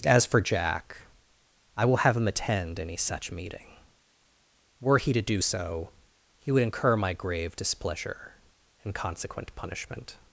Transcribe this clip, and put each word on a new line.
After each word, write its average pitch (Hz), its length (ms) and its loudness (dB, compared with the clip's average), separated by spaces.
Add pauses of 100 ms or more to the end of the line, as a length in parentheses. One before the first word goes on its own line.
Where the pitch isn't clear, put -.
As 123 200 6
for 117 160 4
Jack, 85 560 -2 (800)
I 107 80 2
will 123 120 4
have 120 200 4
him 117 100 2
attend 95 520 -2
any 85 180 -6
such - 340 -2
meeting. - 460 -12 (1000)
Were 131 180 4
he 131 160 2
to 117 80 4
do 104 220 0
so, 85 500 -2 (480)
he 139 140 -4
would 135 100 6
incur 117 320 2
my 98 180 0
grave 85 440 -4
displeasure, - 800 -6 (500)
and 101 100 -6
consequent - 600 -8
punishment." - 640 -12 (140)